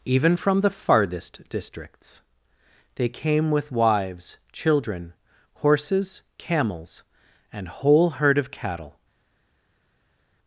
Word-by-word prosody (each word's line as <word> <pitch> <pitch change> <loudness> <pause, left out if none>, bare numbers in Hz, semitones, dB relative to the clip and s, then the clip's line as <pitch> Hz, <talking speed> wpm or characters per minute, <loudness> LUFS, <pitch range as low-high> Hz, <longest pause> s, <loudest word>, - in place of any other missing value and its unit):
Even 130 +7 +3
from 195 +2 +1
the 205 - +4
farthest 100 - 0
districts, - - -10 0.7
they 120 - -1
came 155 +5 0
with 150 -1 -1
wives, 100 -7 0
children, 105 - -1 0.4
horses, 150 +7 +1 0.2
camels, 110 - -3 0.5
and 95 -4 -9
whole 150 - +4
herd 145 -1 +3
of 140 -2 0
cattle. 85 -4 -9
140 Hz, 100 wpm, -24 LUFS, 100-155 Hz, 0.7 s, the